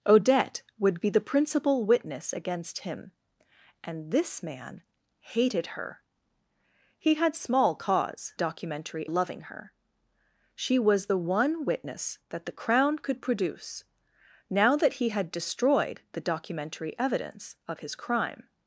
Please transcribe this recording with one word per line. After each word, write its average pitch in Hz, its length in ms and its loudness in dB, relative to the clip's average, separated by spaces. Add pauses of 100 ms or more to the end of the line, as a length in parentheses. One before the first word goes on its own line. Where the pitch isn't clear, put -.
Odette 214 560 6 (160)
would 196 200 2
be 208 120 2
the 214 100 4
principal 277 640 2
witness 165 480 0
against 175 460 -6
him - 320 -8 (720)
and 160 280 -8
this 302 320 0
man 139 380 -10 (380)
hated 233 480 0
her. - 340 -10 (1000)
He 311 160 4
had 311 200 0
small 240 380 2
cause - 600 -2
documentary 160 720 -6
loving 180 360 -2
her. - 280 -16 (840)
She - 200 0
was 208 300 4
the 190 140 0
one 233 480 0
witness - 500 -4 (140)
that 170 160 -8
the - 120 -12
Crown 277 380 2
could - 240 -4
produce, - 640 -4 (640)
now 208 260 4
that 302 200 2
he 233 160 0
had 196 200 -2
destroyed 226 680 0 (120)
the 165 80 -6
documentary 160 800 -6
evidence 240 580 -4 (100)
of 165 140 -8
his 147 140 -10
crime. - 500 -4 (220)